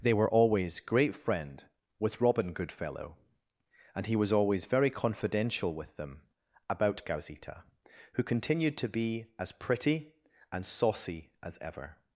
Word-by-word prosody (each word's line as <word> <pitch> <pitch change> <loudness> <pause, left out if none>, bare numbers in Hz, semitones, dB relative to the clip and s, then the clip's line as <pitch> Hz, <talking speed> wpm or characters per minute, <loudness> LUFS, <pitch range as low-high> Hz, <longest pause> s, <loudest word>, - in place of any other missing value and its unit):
They 120 0 +4
were 110 0 +3
always 105 -7 +4
great 130 +6 +2
friend 80 - -4 0.4
with 110 +1 -2
Robin 120 -7 +3
Goodfellow, - - -8 0.8
and - - -6
he 115 - 0
was 105 -1 +2
always 100 -4 +3
very 135 +2 +4
confidential 110 -6 -1
with 80 -1 -12
them 75 -1 -11 0.5
about 105 -1 0
Gauzita, - - -6 0.5
who - - 0
continued 155 +5 0
to 125 - -1
be 115 +1 -3
as - - -3
pretty 150 +5 0 0.4
and 90 0 -5
saucy 90 -5 +3
as - - -10
ever. - - -11
110 Hz, 140 wpm, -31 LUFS, 95-120 Hz, 0.8 s, They